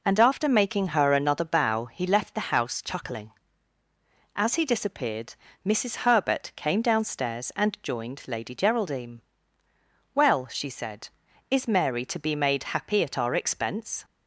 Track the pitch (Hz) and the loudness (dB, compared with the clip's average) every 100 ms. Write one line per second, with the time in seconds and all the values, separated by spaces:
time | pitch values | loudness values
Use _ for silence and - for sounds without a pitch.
0 | 196 196 240 277 294 226 202 202 190 156 | 2 6 4 4 2 4 2 0 0 4
1 | 143 139 147 147 160 160 123 110 120 - | 4 4 2 0 0 2 2 0 -4 -4
2 | 180 202 208 - - 135 117 - - - | 2 2 0 -8 0 0 0 -4 -6 -8
3 | - 117 107 _ _ _ _ _ _ _ | -6 -8 -10 _ _ _ _ _ _ _
4 | _ _ _ - 220 - 311 247 196 - | _ _ _ -2 0 0 0 0 -2 -4
5 | 120 107 117 - - _ 190 214 240 - | -6 -4 -8 -16 -20 _ -2 0 -2 0
6 | 247 233 - - - - 151 196 233 220 | 4 4 4 -2 -4 -6 0 0 2 0
7 | 220 - 123 117 - - 208 - - 120 | 0 -4 -4 -4 -8 0 -2 0 -6 -4
8 | 117 139 - 113 117 123 196 240 175 135 | -6 -10 -6 -6 -6 0 0 2 -2 -6
9 | 120 117 _ _ _ _ _ _ _ _ | -8 -16 _ _ _ _ _ _ _ _
10 | _ 269 294 147 127 - 143 - 113 107 | _ 2 4 4 -2 -8 -8 -8 -10 -10
11 | - _ _ _ _ 269 233 196 147 120 | -16 _ _ _ _ -2 2 2 2 0
12 | 123 160 156 151 143 139 - 151 - 208 | -4 -4 -4 0 0 0 -2 -6 -2 -2
13 | 151 - 120 143 - - 113 190 - - | 0 0 0 0 -2 -4 -4 -4 -8 -14
14 | - _ | -14 _